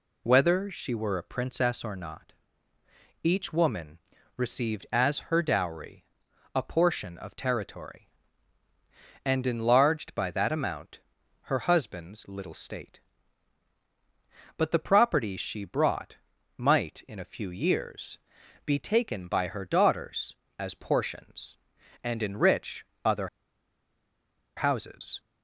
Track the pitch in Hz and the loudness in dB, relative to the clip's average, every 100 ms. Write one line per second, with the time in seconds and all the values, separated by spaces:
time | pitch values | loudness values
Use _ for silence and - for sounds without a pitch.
0 | _ _ 113 127 151 180 202 - - 117 | _ _ 6 6 8 2 -2 -8 -4 -2
1 | 107 92 - - 127 - 123 120 113 95 | 0 -2 -2 -6 -4 0 0 0 -6 -6
2 | 82 80 _ _ _ _ _ _ _ _ | -8 -10 _ _ _ _ _ _ _ _
3 | _ _ 165 190 - 156 160 98 78 82 | _ _ 0 0 0 2 2 2 -8 -16
4 | _ _ _ - 123 - 113 104 - 120 | _ _ _ -4 -4 0 -2 -2 0 2
5 | 131 151 - 165 160 104 87 82 78 95 | 2 0 0 0 2 0 0 -6 -12 -16
6 | _ _ _ _ _ 131 - 160 175 - | _ _ _ _ _ -4 0 2 2 2
7 | 92 87 107 - 127 123 98 90 78 - | -8 -10 -12 -4 -2 0 -2 -10 -14 -16
8 | _ _ _ _ _ _ _ _ _ _ | _ _ _ _ _ _ _ _ _ _
9 | - - 135 131 123 117 113 127 143 160 | -20 -8 -2 0 0 0 6 6 6 2
10 | - - 92 92 107 156 110 76 82 - | -6 -4 -2 0 0 0 -2 -6 -12 -20
11 | _ _ _ _ - - - 175 - 87 | _ _ _ _ -4 -2 4 2 2 -10
12 | 82 107 - 98 87 - - 95 - - | -10 -14 -10 -8 -8 -8 -8 -8 -10 -20
13 | _ _ _ _ _ _ _ _ _ _ | _ _ _ _ _ _ _ _ _ _
14 | _ _ _ - - - 160 160 - 196 | _ _ _ -20 -20 -4 0 0 4 4
15 | 233 156 110 95 - 107 98 135 151 82 | 6 2 0 -6 -6 -6 -4 2 2 2
16 | - - _ _ _ - 123 151 82 - | -8 -20 _ _ _ -2 4 4 2 -10
17 | - 104 87 - 98 90 170 123 53 - | -12 -10 -10 -6 -6 -2 0 0 -2 -8
18 | - - _ _ - - - 143 - 226 | -10 -10 _ _ -20 -12 -2 -2 2 0
19 | 240 104 87 98 90 98 92 170 202 98 | 0 -6 -2 0 0 -4 0 4 4 2
20 | - - - - _ - 95 - - 139 | -6 -8 -10 -12 _ -8 -8 -8 0 0
21 | - - - - - - _ _ - - | 0 -10 -16 -16 -16 -18 _ _ -20 -8
22 | 120 117 104 101 180 117 - - - _ | -4 -2 -2 4 4 4 -2 -14 -16 _
23 | 110 104 95 _ _ _ _ _ _ _ | 0 0 -4 _ _ _ _ _ _ _
24 | _ _ _ _ _ - 147 123 - - | _ _ _ _ _ -2 -2 -2 -6 -12
25 | - - _ _ | -10 -12 _ _